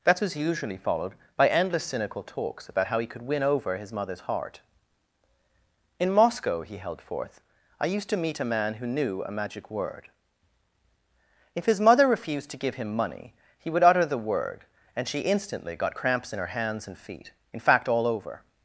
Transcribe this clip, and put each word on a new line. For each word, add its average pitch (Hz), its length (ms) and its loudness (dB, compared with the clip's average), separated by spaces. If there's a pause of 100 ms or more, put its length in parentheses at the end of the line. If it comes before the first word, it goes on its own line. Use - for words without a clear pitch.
That 180 180 6
was 190 140 -2
usually 147 420 -2
followed 90 380 -2 (220)
by 139 100 8
endless 170 360 2
cynical 107 400 -6
talks - 440 -8
about 95 200 0
how 117 140 0
he 117 80 -2
could 117 140 -12
win 139 220 -2
over 127 340 0
his 104 140 -10
mother's 95 300 -6
heart. - 400 -6 (1400)
"In 185 120 0
Moscow," 196 500 4
he 92 160 -12
held 90 240 -8
forth, - 400 -8 (380)
"I 143 80 0
used 202 220 -4
to 208 80 0
meet 160 220 -4
a 135 60 -2
man 110 300 -2
who 120 120 -8
knew 120 360 -2
a - 80 -6
magic 104 380 -8
word. 104 400 -8 (1500)
If 175 100 -4
his 208 160 4
mother 240 260 8
refused 160 440 -2
to 135 60 -10
give 131 180 -2
him 107 220 -6
money 78 380 -4 (240)
he - 120 -8
would 170 140 4
utter 175 220 8
'the 143 120 -2
word,' 92 480 -4 (300)
and 123 120 -4
she 147 140 -4
instantly 120 540 -2
got 92 200 -4
cramps 127 400 -2
in 104 60 -4
her 90 80 -4
hands 110 400 -4
and 92 100 -14
feet, - 340 -16 (220)
in 117 60 -8
fact 127 280 4
all 117 180 2
over." 113 360 -4 (240)